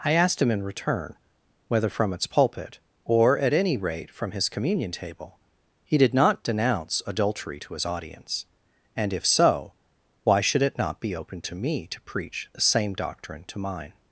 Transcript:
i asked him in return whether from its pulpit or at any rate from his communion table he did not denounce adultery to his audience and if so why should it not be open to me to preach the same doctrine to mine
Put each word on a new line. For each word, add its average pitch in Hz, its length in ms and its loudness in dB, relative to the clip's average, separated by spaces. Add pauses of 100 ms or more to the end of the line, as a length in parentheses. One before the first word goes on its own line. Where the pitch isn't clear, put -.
i 151 100 2
asked 175 280 2
him 131 80 4
in 101 140 0
return 98 520 -4 (520)
whether 110 220 2
from 101 240 0
its - 140 -4
pulpit - 520 2 (240)
or 117 340 6
at 139 160 2
any 175 240 2
rate 85 340 -4
from 101 200 -6
his 98 180 -2
communion 123 420 -2
table - 480 -10 (440)
he - 140 2
did 127 160 6
not 151 300 4
denounce 107 640 -2
adultery 98 540 -2
to - 140 -12
his 78 120 -6
audience 85 600 -8 (500)
and 104 160 -2
if 90 140 -4
so 98 480 2 (500)
why 101 160 6
should 127 220 0
it 139 160 0
not 80 220 -2
be 98 160 -4
open 85 280 -8
to - 120 -10
me 104 320 -4
to - 160 -12
preach - 500 -10
the - 80 -18
same 104 340 0
doctrine 82 500 -8
to - 140 -12
mine 92 340 -8 (200)